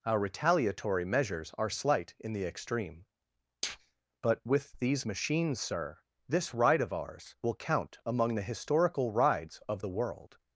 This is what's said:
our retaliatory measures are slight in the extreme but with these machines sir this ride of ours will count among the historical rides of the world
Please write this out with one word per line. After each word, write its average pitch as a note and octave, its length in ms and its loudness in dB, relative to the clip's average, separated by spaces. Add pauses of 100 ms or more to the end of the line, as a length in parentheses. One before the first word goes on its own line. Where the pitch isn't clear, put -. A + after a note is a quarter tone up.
our A2+ 140 2
retaliatory G2+ 840 2
measures G2 520 -2
are G#2+ 120 0
slight A#2+ 500 0
in A2 140 -4
the G2+ 120 0
extreme F2 600 -6 (1160)
but A2+ 220 2
with C#3 360 0
these C3 260 0
machines D3+ 560 -2
sir E2 400 -4 (300)
this D#3 260 -2
ride C3+ 260 6
of G2 120 -2
ours E2 500 -6
will A#2 120 2
count A2+ 520 -2
among A#2 280 2
the G2+ 80 0
historical C3+ 680 0
rides G#2 580 2
of G#2 140 -2
the G#2 80 -4
world G2+ 500 -6 (160)